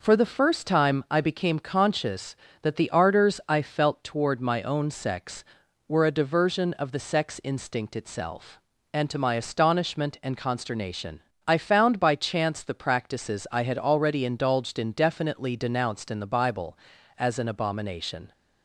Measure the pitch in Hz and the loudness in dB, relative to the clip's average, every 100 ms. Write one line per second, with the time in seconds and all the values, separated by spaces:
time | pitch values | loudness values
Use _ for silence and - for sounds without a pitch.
0 | - 214 233 - 285 330 - 170 143 139 | 6 4 4 2 2 2 2 4 4 2
1 | - 156 156 - 180 160 - 190 202 - | 0 0 0 0 -2 -2 -2 2 2 2
2 | 113 95 - - - _ 156 147 160 165 | -4 -6 -10 -18 -20 _ -4 0 2 6
3 | 190 202 208 - - 151 143 - 147 - | 6 6 4 2 0 0 0 2 2 2
4 | - 151 143 127 123 117 107 147 147 - | -8 -2 0 0 0 -2 -2 -2 -2 -2
5 | 117 90 - - - _ _ _ - 156 | -4 -4 -8 -16 -18 _ _ _ -2 2
6 | 156 151 139 170 180 180 175 - 139 131 | 2 2 0 2 2 0 -2 -2 -4 -6
7 | - 156 151 - 131 135 - 123 107 113 | 0 -2 -2 -8 -6 -6 -4 -6 -6 -8
8 | - - 85 87 - - _ _ _ 151 | -8 -8 -8 -10 -16 -20 _ _ _ -4
9 | 151 147 131 117 - - 160 175 170 - | -2 -2 0 0 -4 2 4 4 -2 -2
10 | 147 - 135 127 131 123 - 117 95 87 | -4 -4 -8 -4 -4 -4 -4 -6 -4 -8
11 | 90 78 _ _ - 165 - 208 233 208 | -10 -14 _ _ 0 0 4 4 4 4
12 | 165 147 - 175 160 147 - 120 - 127 | 2 2 -2 0 0 -2 -8 -6 0 0
13 | - 131 - 104 - 120 123 123 139 151 | -2 -8 -6 -6 -4 -2 -2 0 2 2
14 | 151 147 123 123 131 131 123 - 113 107 | 2 0 -2 0 2 2 0 -4 -4 2
15 | 160 - 156 - 127 120 123 120 123 107 | 0 2 -4 -4 -6 -4 -2 0 -2 -4
16 | - 107 101 123 127 101 82 _ - - | -8 -8 -2 0 0 -2 -10 _ -20 -20
17 | _ - 123 117 117 104 107 104 104 85 | _ -4 -2 -2 -6 -4 -4 -4 -6 -8
18 | - 80 78 _ _ _ | -8 -10 -16 _ _ _